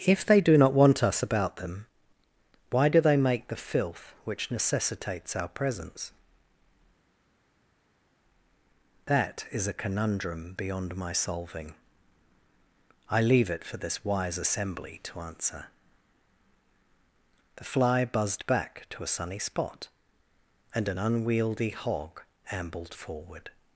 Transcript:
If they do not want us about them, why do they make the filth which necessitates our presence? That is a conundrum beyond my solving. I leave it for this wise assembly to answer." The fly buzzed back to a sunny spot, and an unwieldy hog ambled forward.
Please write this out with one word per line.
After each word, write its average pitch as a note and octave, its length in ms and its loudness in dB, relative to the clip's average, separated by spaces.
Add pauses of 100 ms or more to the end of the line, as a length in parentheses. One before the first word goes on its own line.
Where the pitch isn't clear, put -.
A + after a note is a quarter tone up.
If F#3+ 180 4
they G#3 160 8
do D#3+ 160 8
not C3+ 160 8
want C#3 300 8
us G2+ 180 2
about G#2 360 0
them, F#2+ 280 -8 (840)
why C3+ 180 4
do D#3+ 120 8
they D3+ 160 6
make C3 320 2
the - 120 -6
filth - 540 -4 (100)
which - 240 -6
necessitates - 840 -4
our F2+ 140 -4
presence? A#2 640 -6 (3000)
That - 440 0
is G2 160 -4
a G2 60 -4
conundrum F#2+ 800 -4
beyond F#2+ 400 -6
my F2+ 160 -6
solving. F2 640 -6 (1400)
I A2+ 140 2
leave A#2 260 4
it E2+ 140 -4
for - 140 -10
this - 280 -8
wise F#2 320 -2
assembly E2+ 680 -6
to - 160 -12
answer." D#2+ 440 -8 (1900)
The - 100 -14
fly B2+ 400 2
buzzed G#2+ 400 -2
back - 460 -2
to - 120 -10
a E2 100 -6
sunny F2+ 260 -6
spot, - 500 -6 (840)
and G#2+ 120 0
an F#2 120 -4
unwieldy A2+ 720 0
hog E2 520 -6 (300)
ambled F2 420 -8
forward. D#2+ 580 -14 (240)